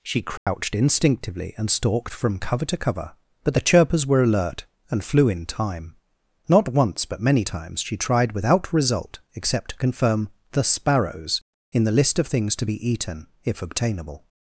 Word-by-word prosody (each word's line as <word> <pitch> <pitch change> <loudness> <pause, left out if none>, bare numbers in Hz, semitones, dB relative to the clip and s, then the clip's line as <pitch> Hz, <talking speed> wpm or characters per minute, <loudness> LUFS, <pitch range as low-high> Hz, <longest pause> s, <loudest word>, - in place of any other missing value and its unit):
She - - -2
crouched - - -5
instinctively 110 - +1
and 110 0 -3
stalked 115 +3 0
from 100 -6 -2
cover 120 +9 -3
to 180 - -2
cover, - - -4 0.3
but - - 0
the - - +4
chirpers 170 -4 +5
were 135 -1 +4
alert 100 -8 0 0.2
and 100 - -2
flew 145 -3 +4
in 85 -6 -3
time. 85 -2 -6 0.5
Not 200 +6 +6
once, 130 -8 +1
but 95 - -9
many 130 -3 +3
times, 90 -3 -5
she 110 - -6
tried 120 -2 +2
without 160 - +1
result 125 - 0
except - - -2
to - - -19
confirm 120 -5 0 0.2
the 140 - +1
Sparrows 120 - +1 0.3
in 115 - +2
the 110 - +1
list 145 - +4
of 155 - 0
things 110 -5 0
to 125 - -4
be 110 +1 -4
eaten 90 -9 -4 0.2
if - - -4
obtainable. 85 -11 -5
115 Hz, 175 wpm, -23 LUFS, 100-135 Hz, 0.5 s, Not